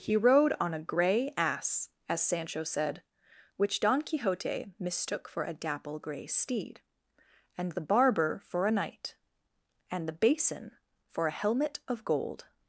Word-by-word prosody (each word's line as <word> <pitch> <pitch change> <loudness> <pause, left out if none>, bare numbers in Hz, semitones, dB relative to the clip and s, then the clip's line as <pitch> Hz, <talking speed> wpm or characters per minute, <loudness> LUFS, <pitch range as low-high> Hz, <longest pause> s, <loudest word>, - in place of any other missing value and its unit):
He 215 - +2
rode 270 +7 +7
on 175 - 0
a 160 - -4
grey 185 - +2
ass, - - 0 0.2
as 165 - +1
Sancho 165 -2 -1
said, 150 -2 -2 0.5
which 200 +1 +1
Don 220 +7 +4
Quixote 205 - -2
mistook 180 -1 -3
for - - -4
a 170 - -5
dapple 150 -1 -5
grey 150 -1 -8
steed, 250 -3 -2 0.8
and 180 -1 -4
the 180 - -4
barber 200 - +4
for 180 +3 -1
a 210 - +3
knight, 215 -2 -3 0.7
and 175 -3 -4
the 160 - -4
basin 240 - +2 0.4
for 165 -1 -1
a 160 - +2
helmet 255 - 0
of 235 -3 -4
gold. - - -2
185 Hz, 150 wpm, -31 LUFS, 160-235 Hz, 0.8 s, rode